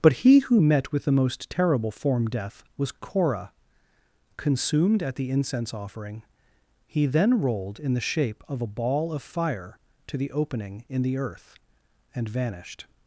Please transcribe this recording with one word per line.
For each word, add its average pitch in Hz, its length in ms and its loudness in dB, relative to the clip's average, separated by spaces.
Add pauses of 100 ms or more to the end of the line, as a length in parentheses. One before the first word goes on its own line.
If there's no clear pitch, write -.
But 156 120 8
he 269 260 8
who 247 200 2
met 151 340 4
with 143 120 -2
the 143 80 2
most 131 380 0
terrible 139 400 0
form 120 380 -2
death 104 360 -8 (140)
was 139 140 -4
Korah. 123 580 -2 (840)
Consumed 160 680 2
at 139 140 -6
the 127 140 -4
incense 131 440 -2
offering, 104 480 -10 (640)
he 147 200 0
then 190 340 4
rolled 104 400 -2
in 135 160 0
the 123 60 0
shape 123 480 -4
of 127 140 -4
a 120 40 -2
ball 127 460 -2
of 147 100 -6
fire 117 560 -6 (280)
to - 100 -6
the 135 140 -2
opening 110 580 -4
in 131 140 -2
the 131 160 0
earth, - 360 -8 (600)
and 117 140 -4
vanished. 110 580 -6 (200)